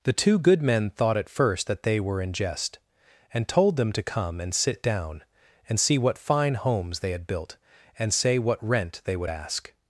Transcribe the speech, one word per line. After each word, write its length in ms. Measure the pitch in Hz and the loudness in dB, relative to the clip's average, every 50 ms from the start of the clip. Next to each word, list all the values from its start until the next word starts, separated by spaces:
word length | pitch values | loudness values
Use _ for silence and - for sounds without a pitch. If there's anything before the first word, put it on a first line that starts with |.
| _ | _
The 100 | 131 120 | 0 -2
two 260 | - - 202 214 196 | 2 4 4 4 6
good 220 | 147 175 190 170 | 6 6 4 6
men 280 | 147 131 117 110 107 101 | 4 2 2 2 2 -2
thought 280 | - - 123 113 110 | 0 0 2 2 2
at 120 | 107 95 - | 0 -2 -4
first 400 | - - 139 113 92 - - | 0 0 2 2 2 -2 -2
that 160 | - 104 - - | -4 -4 -2 0
they 160 | 113 110 107 | 0 0 0
were 220 | 98 98 98 95 | 0 -2 -2 -2
in 120 | 92 92 90 | -2 -4 -4
jest, 460 | - 101 90 76 - - - - - _ _ _ _ _ _ _ _ _ _ - | -4 -4 -4 -4 -6 -8 -10 -10 -14 _ _ _ _ _ _ _ _ _ _ -4
and 140 | 120 113 | -4 -4
told 300 | - - 175 190 202 175 | 2 2 4 4 4 2
them 140 | 131 117 110 101 | 2 0 0 -2
to 100 | - 98 | -4 -6
come 360 | - - 113 95 85 82 87 | -4 -4 -4 -4 -4 -6 -6
and 160 | 87 90 - | -6 -4 -4
sit 260 | - - 135 117 - | -2 -2 -2 -2 -2
down, 420 | - 120 107 98 85 78 78 78 - _ _ _ _ _ _ _ _ - | -2 -2 -2 -2 -4 -8 -10 -14 -16 _ _ _ _ _ _ _ _ -4
and 100 | 117 107 | -2 0
see 200 | - - 151 135 | 2 2 2 4
what 180 | 120 127 - | 4 2 0
fine 380 | - - - 151 147 147 143 135 | -2 -2 0 0 2 2 0 -2
homes 460 | 110 - 131 120 101 87 87 85 - | -2 0 0 0 0 -2 -4 -6 -6
they 100 | - 92 | -4 -4
had 160 | 90 87 87 | -4 -6 -6
built, 300 | - 98 85 80 - - _ _ _ _ - _ _ _ | -6 -6 -6 -6 -10 -16 _ _ _ _ -20 _ _ _
and 160 | - 113 110 - | -4 -2 -2 0
say 260 | - - 127 127 127 | 2 2 2 2 2
what 240 | 113 117 113 - - | 2 0 0 0 0
rent 380 | 110 123 117 90 87 - - _ | 0 0 0 0 -2 -8 -8 _
they 120 | - 92 | -4 -4
would 140 | 87 87 78 | -2 -2 -4
ask. 440 | 80 78 78 - - - _ - _ _ _ | -6 -6 -8 -8 -8 -8 _ -12 _ _ _